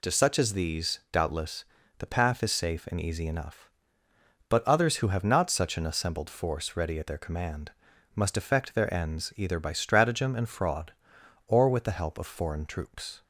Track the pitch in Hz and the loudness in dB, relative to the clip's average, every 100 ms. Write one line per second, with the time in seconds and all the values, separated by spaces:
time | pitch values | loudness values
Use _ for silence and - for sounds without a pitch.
0 | 92 - 143 - 117 98 85 80 - - | 0 2 4 4 0 0 -2 -2 -4 -6
1 | _ 85 80 80 78 - - _ _ _ | _ 0 2 0 -6 -8 -16 _ _ _
2 | - - 120 123 107 - 85 82 - 87 | -4 2 2 2 -2 0 -2 -4 -4 -4
3 | 82 80 80 80 - - - _ _ _ | -4 -4 -4 -4 -8 -14 -20 _ _ _
4 | _ _ _ _ _ 117 127 156 165 - | _ _ _ _ _ 2 4 4 4 2
5 | 104 95 101 143 175 - 90 - 80 - | 0 2 4 4 4 0 0 -2 -2 -2
6 | 90 78 76 - 85 73 - - 82 80 | -4 -4 -8 -6 -4 -4 -6 -4 -4 -4
7 | - 76 - 87 87 73 76 - _ _ | -6 -8 -6 -4 -4 -6 -12 -16 _ _
8 | _ - 101 104 - 135 - - 107 90 | _ 0 0 0 2 0 2 0 0 0
9 | 80 80 - - 92 85 78 80 - 107 | -2 -4 -8 -6 -2 -2 -4 -6 4 6
10 | 117 117 131 120 117 - 90 76 80 - | 6 2 -2 -2 -6 -2 -2 -2 -8 -16
11 | _ - - _ _ 117 131 123 - 90 | _ -20 -20 _ _ 4 6 4 0 -2
12 | 78 - - - 82 76 76 - - - | -4 -4 -12 -4 -4 -2 -4 -6 -8 -12
13 | - - | -14 -14